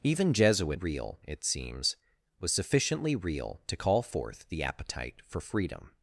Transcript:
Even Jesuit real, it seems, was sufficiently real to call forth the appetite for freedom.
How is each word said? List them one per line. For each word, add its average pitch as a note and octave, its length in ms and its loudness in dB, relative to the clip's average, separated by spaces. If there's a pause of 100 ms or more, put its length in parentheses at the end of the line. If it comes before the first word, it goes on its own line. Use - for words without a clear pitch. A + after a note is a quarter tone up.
Even D#3+ 300 4
Jesuit G2+ 460 4
real, C#2+ 520 -4
it - 200 -10
seems, B1+ 520 -4 (440)
was - 120 -2
sufficiently D3+ 640 2
real D2+ 540 -4
to - 80 -4
call G#2 260 4
forth - 460 -8
the D#2 160 -4
appetite C2 540 -6 (100)
for - 160 -6
freedom. - 500 -4 (120)